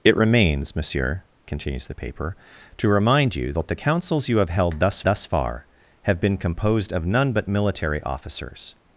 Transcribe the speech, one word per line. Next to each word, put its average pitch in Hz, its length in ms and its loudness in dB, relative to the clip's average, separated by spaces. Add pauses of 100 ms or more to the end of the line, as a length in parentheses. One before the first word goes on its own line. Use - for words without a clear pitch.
It 107 120 6
remains, 101 600 2
Monsieur," 73 500 -2 (200)
continues 71 420 -8
the - 60 -10
paper, 73 420 -8 (420)
"to 110 120 2
remind 113 460 4
you 67 180 -4
that 80 140 -2
the 87 80 -2
councils 151 560 -2
you 113 80 2
have 92 120 2
held 85 300 0
thus 95 240 0
thus - 220 0
far 60 420 -4 (360)
have 92 180 0
been 98 160 2
composed 101 560 0
of 85 120 -2
none 123 280 2
but 104 160 -2
military 98 560 0
officers. - 720 -10 (200)